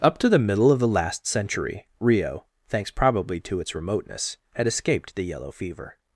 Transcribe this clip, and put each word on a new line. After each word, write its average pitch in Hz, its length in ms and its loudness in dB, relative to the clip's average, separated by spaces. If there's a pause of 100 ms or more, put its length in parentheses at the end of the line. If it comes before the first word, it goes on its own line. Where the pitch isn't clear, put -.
Up - 140 2
to 247 120 2
the 208 100 6
middle 107 320 4
of 135 80 4
the 120 80 2
last 87 400 -2
century, 101 580 -4 (140)
Rio, 98 460 2 (220)
thanks 104 220 -4
probably 92 520 0
to 95 180 -4
its - 160 -8
remoteness, - 640 -6 (160)
had 117 120 -2
escaped - 500 -2
the 98 60 -4
yellow 73 300 -8
fever. - 440 -12 (200)